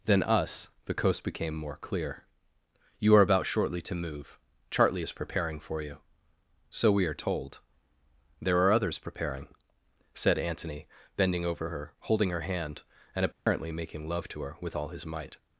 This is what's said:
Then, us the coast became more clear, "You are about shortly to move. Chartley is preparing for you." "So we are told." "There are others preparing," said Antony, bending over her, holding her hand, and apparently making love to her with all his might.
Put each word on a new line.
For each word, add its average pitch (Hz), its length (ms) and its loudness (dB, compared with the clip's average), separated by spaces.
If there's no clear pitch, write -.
Then, 98 180 6
us 98 460 0
the 92 100 -4
coast - 280 0
became 82 300 -4
more 76 240 -6
clear, - 460 -6
"You 107 180 8
are 104 60 10
about 95 240 4
shortly 87 380 -2
to - 100 -6
move. 80 460 -6
Chartley 85 320 2
is 80 100 -4
preparing 80 480 -4
for 78 220 -6
you." 73 180 -8
"So - 200 2
we 101 140 4
are 76 220 -4
told." 76 320 -4
"There 90 180 2
are 92 120 6
others 104 260 2
preparing," 71 520 -6
said 90 240 2
Antony, 80 480 -4
bending 90 280 2
over 85 260 -2
her, 73 320 -8
holding 104 280 2
her 87 140 -2
hand, 82 400 -4
and 95 100 0
apparently 87 480 -2
making 80 340 -6
love 85 220 -4
to 73 140 -8
her 71 180 -8
with 87 160 -6
all 76 120 -2
his 82 180 -10
might. 80 320 -8